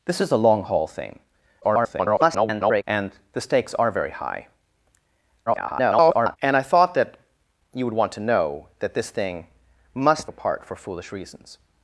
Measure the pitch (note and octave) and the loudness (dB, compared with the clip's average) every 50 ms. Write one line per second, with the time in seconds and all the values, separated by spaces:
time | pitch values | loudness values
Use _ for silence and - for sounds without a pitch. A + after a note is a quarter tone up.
0 | _ - F3 - G#3 D#3+ C#3+ A2+ A2 A2 G#2+ G#2 F#2 - F#2+ D#2+ D#2 - - - | _ -4 -2 -2 0 0 2 4 6 4 4 4 0 -2 -2 -2 -2 -4 -8 -12
1 | C2 G#1 - - _ _ _ _ _ _ _ _ - G#2 G#2+ A#2 A#2 - - G#2+ | -12 -12 -14 -20 _ _ _ _ _ _ _ _ -2 0 2 2 0 0 -2 -2
2 | F#2 G2+ G#2+ - D#3 E3 - G2 A2 A2 A2 G#2 F#2+ A2 A2+ G2+ G2+ - G#2 G#2 | 0 0 2 4 2 2 2 0 -2 0 0 0 2 2 2 0 0 -2 -2 -2
3 | G2 F#2+ - - _ _ _ C3 - - D3+ B2+ - - - - A#2 A2+ F#2+ F#2+ | -2 -4 -10 -14 _ _ _ -10 -4 0 0 0 0 -2 -2 -2 -2 0 0 -2
4 | D2 C#2+ - - D2 A#1 G1+ G1+ - _ _ _ _ _ _ _ _ _ _ _ | -4 -4 -6 -8 -8 -8 -8 -10 -12 _ _ _ _ _ _ _ _ _ _ _
5 | _ _ _ _ _ _ _ _ _ A#2 A2+ - - - - - B2+ A2+ - - | _ _ _ _ _ _ _ _ _ -2 -2 -2 -2 -8 -2 0 0 2 4 6
6 | E3 E3 - A#2 A#2 G#2+ - _ - C#3 C3+ C3+ C3 - - F3 F3+ F3 F3 C#3 | 6 6 6 4 0 0 -2 _ 0 2 2 2 2 4 4 4 4 4 2 0
7 | A#2 - - _ _ _ _ _ _ _ _ _ _ _ _ B2+ B2+ A#2+ G#2+ A2 | 0 0 -4 _ _ _ _ _ _ _ _ _ _ _ _ -6 -4 -2 0 0
8 | G#2+ F#2 - G#2+ G#2 A2+ A#2 G2 E2 D2+ D2 D2+ D#2 _ _ _ G#2+ G2 - B2 | -2 -2 -2 -6 -2 0 0 2 0 -2 -4 -8 -14 _ _ _ -6 -4 -4 -4
9 | A2+ - - A#2+ G2+ F#2+ F2+ E2+ E2 _ _ _ _ _ _ _ _ _ _ B2+ | -6 -4 -6 -4 -4 -4 -6 -8 -14 _ _ _ _ _ _ _ _ _ _ 0
10 | C3+ D3 D#3 - - - - - - G2 C#2+ - - - - - - G#2+ F2+ E2+ | 2 2 2 2 -4 -14 -16 -6 -4 -4 -4 -4 -6 -14 -14 -12 -10 -10 -10 -10
11 | E2+ - - G2 F2+ - - - - - - _ _ _ _ _ | -10 -12 -12 -12 -12 -14 -16 -20 -20 -20 -20 _ _ _ _ _